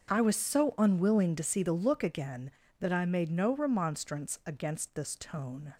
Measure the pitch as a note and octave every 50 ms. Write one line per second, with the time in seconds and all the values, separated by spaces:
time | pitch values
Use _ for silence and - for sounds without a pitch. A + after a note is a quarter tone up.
0 | _ - G3 A3 A#3 A3 G#3 - - - - C#4 D4+ C#4+ - - G#3+ G#3 F#3+ F3
1 | F3+ G3+ A3 G#3+ F#3 F3 E3 D#3 D#3 - - G3+ F3+ F3 E3 E3+ F#3+ B3+ D4+ D4
2 | - F3 - - C#3 C#3 C3 B2 B2+ C#3 _ _ _ _ _ _ G3 F3+ F3+ F3
3 | F3+ F3 F3+ F3+ E3+ D#3 E3 E3+ F#3+ A3+ C4+ C#4+ D4 C#4+ B3+ G3 F3 D#3+ D3 -
4 | - - D3 D3 D3 - - - _ - D3 - - D3+ D#3 - - _ _ D#3
5 | C#3+ - - - - - - D#3 C3+ B2 B2+ C#3 D3 D3 -